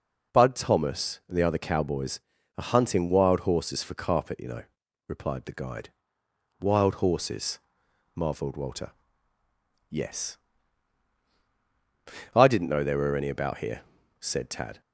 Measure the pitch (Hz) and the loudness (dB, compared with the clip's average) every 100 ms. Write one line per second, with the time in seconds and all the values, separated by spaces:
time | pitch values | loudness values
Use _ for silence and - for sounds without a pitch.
0 | _ _ _ 123 127 131 - 95 73 - | _ _ _ 4 4 2 2 2 2 -4
1 | - - _ 90 85 80 - 80 73 69 | -6 -6 _ 0 2 0 -2 -2 0 -4
2 | 67 - _ _ _ - - 120 123 98 | -4 -8 _ _ _ -12 2 2 4 0
3 | 87 92 92 90 - 85 - 67 - - | 4 4 6 4 2 0 0 -6 -8 -8
4 | - 82 - - - 58 - _ _ _ | 0 0 -2 -10 -8 -10 -12 _ _ _
5 | - - 78 65 - - 65 55 - _ | -12 -6 -6 -6 -10 -10 -10 -10 -14 _
6 | _ _ _ _ _ _ 98 104 98 - | _ _ _ _ _ _ 2 4 4 2
7 | 95 82 - 52 - - _ _ _ _ | 0 0 -2 -4 -8 -8 _ _ _ _
8 | _ - 80 71 71 71 67 - - _ | _ -6 -4 -4 -6 -6 -8 -8 -14 _
9 | _ _ _ _ _ _ _ _ _ 78 | _ _ _ _ _ _ _ _ _ -6
10 | 64 - - - _ _ _ _ _ _ | -6 -8 -10 -12 _ _ _ _ _ _
11 | _ _ _ _ _ _ _ _ _ _ | _ _ _ _ _ _ _ _ _ _
12 | - - - 113 135 110 80 73 71 71 | -20 -20 0 6 6 6 0 0 0 0
13 | 71 71 69 69 69 - 57 58 _ _ | 0 0 -2 -2 -4 -4 -8 -8 _ _
14 | _ _ - 67 62 - 57 - _ | _ _ -4 -4 -4 -8 -10 -12 _